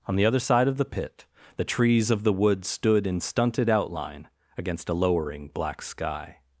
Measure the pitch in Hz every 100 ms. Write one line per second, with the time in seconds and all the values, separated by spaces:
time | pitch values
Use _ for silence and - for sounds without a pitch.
0 | - 98 104 127 - 123 131 131 104 -
1 | 73 _ - _ - - 90 - 120 117
2 | 110 107 107 95 104 95 90 - 110 107
3 | 98 90 - - 120 117 113 110 85 82
4 | 73 73 76 _ _ - 90 85 - 85
5 | 92 85 76 73 71 - 78 71 - -
6 | 80 76 78 - _ _